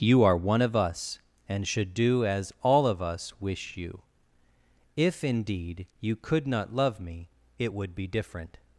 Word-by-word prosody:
You 120 +2 +8
are 95 -3 +7
one 105 +7 +3
of 120 -2 +1
us, 90 -6 -1 0.3
and 100 0 -4
should 105 -6 -1
do 120 +2 +3
as 100 -1 -2
all 135 +2 +6
of 95 -6 -1
us 85 +3 -6
wish 95 -3 -6
you. 90 +1 -10 0.9
If, 170 +2 +2
indeed, 100 - -3
you 110 +1 -2
could 145 +7 -1
not 115 -4 -2
love 130 -4 +1
me 85 -1 -12 0.3
it 115 -2 -1
would 100 -3 -6
be 95 -1 -7
different. 90 -4 -7
105 Hz, 170 wpm, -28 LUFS, 90-120 Hz, 0.9 s, You